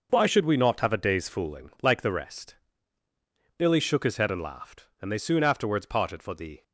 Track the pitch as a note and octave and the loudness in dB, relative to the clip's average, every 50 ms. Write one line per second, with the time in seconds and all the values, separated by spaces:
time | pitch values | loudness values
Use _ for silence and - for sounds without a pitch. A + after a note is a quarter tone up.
0 | _ _ - A3+ G#3+ G#3 - G#3 E3 D#3 D#3 C3 B2 B2 A#2 - - G#2+ A2 G2 | _ _ 2 2 2 4 4 2 4 4 2 4 4 4 4 2 0 0 0 0
1 | F2+ G2+ F#2+ F#2 E2 - - G#2 F2+ D2+ D2 C2+ C2 C#2+ - _ - C3 B2 - | 2 0 0 0 -2 -4 -6 -4 -4 -4 -6 -12 -16 -20 -12 _ 2 2 2 2
2 | - A2 F#2 E2 C#2 - - - - - _ _ _ _ _ _ _ _ _ _ | 0 -2 -2 -2 -6 -8 -16 -20 -20 -20 _ _ _ _ _ _ _ _ _ _
3 | _ _ _ _ _ _ _ _ _ _ _ _ E3+ E3+ E3 D#3 - - D3+ C#3 | _ _ _ _ _ _ _ _ _ _ _ _ 2 2 4 2 2 0 -2 0
4 | - B2 - - G#2+ G2+ F#2+ F2 E2 D2 C2+ B1+ - - - - _ _ _ _ | 0 -2 0 0 -2 -2 0 -4 -6 -8 -10 -14 -18 -20 -20 -20 _ _ _ _
5 | - G2 G#2 G#2+ - - E3 D#3+ D3+ D3 C#3 - - G#2+ G#2 G2+ - _ - A2+ | -8 -6 -6 -6 -2 0 0 2 2 2 0 0 -2 -2 -2 -4 -4 _ -2 -2
6 | F#2+ - F#2 F2 - - F#2 D#2 E2 D#2+ D2 - _ _ | -2 -2 -6 -12 -12 -12 -10 -10 -10 -14 -14 -18 _ _